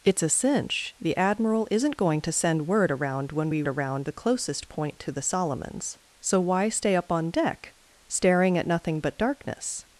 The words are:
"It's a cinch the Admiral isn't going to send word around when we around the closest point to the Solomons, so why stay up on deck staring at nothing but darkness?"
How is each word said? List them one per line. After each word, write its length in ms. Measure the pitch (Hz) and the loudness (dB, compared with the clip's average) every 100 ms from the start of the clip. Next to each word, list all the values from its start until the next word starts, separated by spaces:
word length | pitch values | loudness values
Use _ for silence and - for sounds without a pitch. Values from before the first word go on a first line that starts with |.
"It's 200 | - 185 | 2 2
a 60 | 160 | 2
cinch 640 | - 254 262 - - - - | 2 2 2 0 -6 -6 -4
the 160 | 165 | -2
Admiral 520 | - 190 208 220 220 214 | 2 2 2 0 0 0
isn't 280 | 208 294 - | 0 0 2
going 240 | 185 151 | 2 2
to 100 | 160 | 0
send 360 | - 175 160 151 | 0 2 2 2
word 240 | 214 175 | 2 2
around 400 | 135 143 135 139 | 0 -2 -2 -4
when 200 | 147 156 | -2 0
we 140 | 156 143 | 0 -2
around 400 | 135 135 135 | -2 -2 -4
the 80 | 143 | -6
closest 560 | - 233 247 - 143 - | -4 -2 0 -2 -8 -8
point 320 | - 151 - | -6 -6 -6
to 100 | - | -8
the 100 | 139 | -6
Solomons, 800 | - 185 170 127 - - - - _ _ | -4 -2 -2 -4 -6 -10 -12 -14 _ _
so 220 | - 190 | 0 2
why 280 | 180 185 214 | 2 2 0
stay 260 | - 208 | 0 2
up 160 | 180 - | 2 2
on 180 | 170 165 | -2 0
deck 440 | 285 311 - - - _ - - | 0 0 -2 -14 -20 _ -20 -8
staring 500 | - 185 180 185 175 | 2 4 6 4 4
at 100 | - | 2
nothing 320 | 170 - 156 | 0 0 -2
but 200 | 151 - | -2 0
darkness?" 680 | 226 285 - - - - - | -2 -2 -8 -8 -8 -10 -12